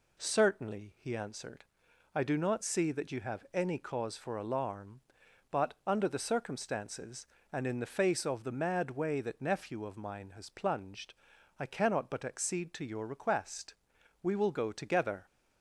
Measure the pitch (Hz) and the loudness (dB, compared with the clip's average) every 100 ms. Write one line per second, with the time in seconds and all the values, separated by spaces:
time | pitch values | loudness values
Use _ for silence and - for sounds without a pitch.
0 | _ _ - - 214 196 110 107 104 _ | _ _ 0 6 6 6 -6 -8 -10 _
1 | 131 113 104 - - - - _ _ _ | -4 -2 -4 -6 -12 -14 -20 _ _ _
2 | _ 151 135 151 175 220 - - 165 139 | _ -2 2 2 2 0 0 2 2 0
3 | 139 127 117 107 - 185 180 156 - 127 | -2 -4 -2 -6 -2 0 0 -2 -2 -2
4 | 113 - - 110 107 131 123 98 98 117 | -2 -4 -6 -4 0 0 -2 -4 -12 -18
5 | _ _ - - _ 143 151 - - 208 | _ _ -20 -20 _ 2 2 0 0 4
6 | 196 143 - 233 - 135 - 113 104 - | 4 0 2 0 0 -8 -2 -4 -4 -10
7 | 113 127 - _ _ 139 127 123 120 - | -10 -12 -16 _ _ -2 0 0 -2 4
8 | 190 170 156 123 123 127 165 185 147 127 | 4 4 0 -2 -2 -2 0 0 0 0
9 | 156 143 113 - 139 190 - 113 104 101 | 0 0 -2 -2 0 0 -2 -6 -6 -6
10 | 104 101 95 98 - - 196 139 95 101 | -8 -8 -10 -14 -16 0 0 2 -2 -12
11 | - - _ - - - 131 - 220 170 | -14 -18 _ -20 -20 -8 -8 2 4 4
12 | 120 135 127 - - 180 170 - 131 110 | 0 -4 -4 -4 -2 -2 -4 -6 -4 -4
13 | 110 139 - 160 98 - - - _ _ | -4 -2 2 0 0 -12 -12 -18 _ _
14 | - _ 175 202 208 139 113 - 104 175 | -20 _ 0 2 2 2 0 -2 2 2
15 | 113 98 - _ _ _ | 4 -4 -8 _ _ _